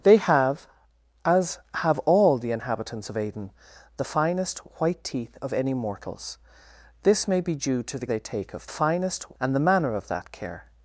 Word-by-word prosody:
They 205 +2 +11
have, 140 -8 +3 0.6
as 175 +1 +3 0.2
have 155 -4 +2
all 170 -3 +6
the 120 0 -4
inhabitants 115 -2 -5
of 105 - -7
Aden, 105 -2 -5 0.5
the - - -1
finest 175 +4 0 0.2
white 165 +1 0
teeth 120 -3 -6
of 135 - -6
any 130 +1 0
mortals. 110 -6 -6 0.7
This 200 +1 +5
may 185 -2 +2
be 170 -2 -2
due 135 -4 -1
to 135 +4 -7
the 125 - -7
they 115 -3 -1
take 105 -3 -7
of - - -12
finest 175 +4 -1 0.2
and 130 +1 0
the 140 +4 +2
manner 175 - +4
of 100 -1 -6
that 90 0 -5
care. - - -11
135 Hz, 175 wpm, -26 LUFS, 115-170 Hz, 0.7 s, They